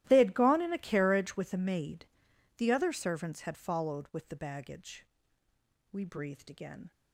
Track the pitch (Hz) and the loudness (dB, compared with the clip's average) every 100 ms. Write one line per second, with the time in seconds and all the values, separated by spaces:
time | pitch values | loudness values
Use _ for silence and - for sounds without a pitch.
0 | - 262 214 185 247 320 339 339 - 208 | 8 8 8 6 4 4 0 -4 0 4
1 | 190 196 190 - 180 185 185 180 151 165 | 4 4 0 -6 -4 -4 -2 -4 -6 -12
2 | - _ _ _ _ - 233 262 359 - | -18 _ _ _ _ -2 0 2 0 -2
3 | 180 160 170 151 - 151 - 165 160 143 | -4 -4 -6 -8 -10 -10 -4 -2 -2 -6
4 | 143 160 _ 151 147 143 135 147 - - | -8 -12 _ -10 -8 -10 -12 -16 -16 -18
5 | _ _ _ _ _ _ _ _ _ 196 | _ _ _ _ _ _ _ _ _ -10
6 | 185 156 143 143 - 143 147 143 175 _ | -8 -8 -10 -12 -18 -16 -14 -14 -18 _
7 | _ | _